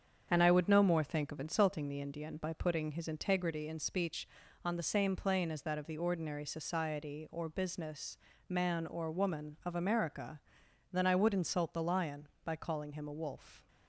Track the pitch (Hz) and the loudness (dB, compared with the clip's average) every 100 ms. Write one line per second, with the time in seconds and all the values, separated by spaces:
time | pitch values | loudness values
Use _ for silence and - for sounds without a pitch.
0 | _ _ _ 175 175 180 175 202 196 165 | _ _ _ 6 8 8 8 8 8 4
1 | 151 156 147 143 156 - 196 165 143 139 | 2 0 -2 -4 -2 4 2 2 -4 -4
2 | 143 143 151 156 160 160 175 165 156 147 | -6 -6 -8 -6 -6 -2 0 0 -2 -4
3 | 165 156 - 190 175 156 151 160 - 185 | -6 -6 0 0 0 -4 -6 -6 -4 -2
4 | 170 - - - - - 175 175 165 208 | -2 -6 -12 -18 -20 -8 -4 -2 0 2
5 | 196 190 196 190 170 156 - 151 147 156 | 2 0 0 0 0 -4 -4 -6 -4 -4
6 | 175 175 156 147 147 160 - 165 160 151 | -2 -2 -4 -4 -6 -8 -4 -4 -2 -4
7 | 147 147 156 170 165 190 185 - 156 151 | -6 -10 -8 -6 -4 -2 -4 -4 -6 -8
8 | - - - - _ 180 180 170 165 170 | -12 -14 -20 -20 _ 0 2 0 -2 -4
9 | 160 165 196 156 151 151 175 170 180 226 | -4 0 0 0 -6 -8 -4 -2 2 2
10 | 160 - 127 151 _ - - _ _ 175 | 0 -4 -10 -12 _ -20 -20 _ _ 0
11 | 185 185 214 196 165 180 170 165 165 185 | 4 4 4 2 0 0 0 -2 0 0
12 | 160 143 147 _ - 160 - 156 147 147 | 0 -6 -14 _ -6 -6 -4 -4 -4 -8
13 | 147 147 156 127 - - _ _ | -8 -6 -6 -8 -16 -20 _ _